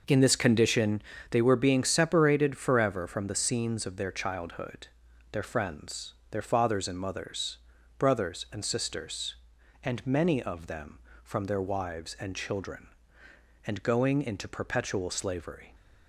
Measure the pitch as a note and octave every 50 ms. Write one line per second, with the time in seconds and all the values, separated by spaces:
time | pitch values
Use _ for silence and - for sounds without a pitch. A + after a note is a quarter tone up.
0 | - - C#3+ C3+ C3+ B2+ - - - B2+ A2+ A2 A#2 - - B2+ A2 G#2 G#2+ G#2
1 | - - - - - - - A#2+ A#2 C3 C3 A#2 C3+ C3+ C3+ C3 B2 - - -
2 | E3 D#3 - E3+ D#3 D3 D3 C#3+ D3 C#3+ C3+ - - - C3 A#2 A2+ G2+ F#2 F#2+
3 | E2+ F#2 - A2 G2+ G2 G2 - - - B2+ A#2 A#2 A#2 A#2 G#2+ - G2+ F#2 G2
4 | G2 F#2 - - - G2 F#2 F2+ E2+ E2+ - - G1+ - - - - - - _
5 | - - - - - - - G#2 G2 - - B2 G#2 F2+ D2+ D2 - - - -
6 | - - - _ _ - - G#2+ - - - A#2 A#2+ A2+ G#2+ G2 F#2 G2 F2+ F2+
7 | F#2+ F#2+ F#2 F#2+ - - - - - - - - - - - _ _ - _ _
8 | C#3 C3+ C3 A2+ G2 E2+ F#2 - - - - G#2+ G2 - - A#2 - - - E2
9 | D#2+ E2 - - - - - - - - _ _ - - _ - - C3+ B2 A#2
10 | - C3 C3 C#3+ E3 F3+ D#3 B2 - G#2 F2+ E2+ E2 D#2+ E2+ D#2 D2+ D#2 D#2 -
11 | - - - - - - - A2 G2 F#2+ G2+ G2 F#2+ F#2 G2 G2 F#2 F2 E2+ E2
12 | D#2+ - - - G#2 G2 F#2 - - - G#2+ G2 F#2 - - - - - - _
13 | _ _ _ - - - - - _ _ _ _ - - G#2+ G#2 - - A#2 A#2+
14 | B2+ C3+ C#3 C#3+ C#3+ A#2+ G2+ - - G2+ - - F#2+ - - B2 A#2+ - - G2+
15 | F#2 F2 - - - G2 F2+ F2 - D#2+ - - - - - - _ _ - _
16 | _